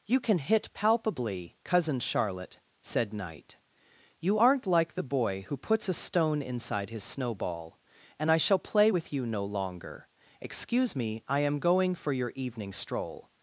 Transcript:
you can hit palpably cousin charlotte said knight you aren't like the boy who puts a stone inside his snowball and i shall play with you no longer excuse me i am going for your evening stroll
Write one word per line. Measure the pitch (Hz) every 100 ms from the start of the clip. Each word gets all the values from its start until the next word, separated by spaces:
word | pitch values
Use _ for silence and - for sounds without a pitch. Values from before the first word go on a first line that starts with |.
you | - 254
can | 247 185
hit | 139 220 -
palpably | - 214 226 220 151 113 95 87 _
cousin | - 180 156 131
charlotte | - 135 107 92 90 - _ _
said | - 135 110
knight | 104 87 80 - - _ _ _ _ _ _
you | 170 214
aren't | 240 269 196
like | 170 165
the | -
boy | 131 135 110 95 95
who | 139
puts | - 220 -
a |
stone | 180 - 180 160 151
inside | 127 123 - 104 101
his | 110
snowball | - - 127 101 95 85 82 _ _ _ - -
and | 156
i | 160
shall | - 190
play | - 208 214
with | 185 -
you | 139 120
no | 107
longer | 101 101 95 90 85 71 - _ _ _
excuse | - - - 240 254
me | 135 110 110 -
i | 143
am | 147 147
going | 170 185 185
for | 180 -
your | 135 123 135
evening | 127 113 98
stroll | 98 - 120 85 76 - _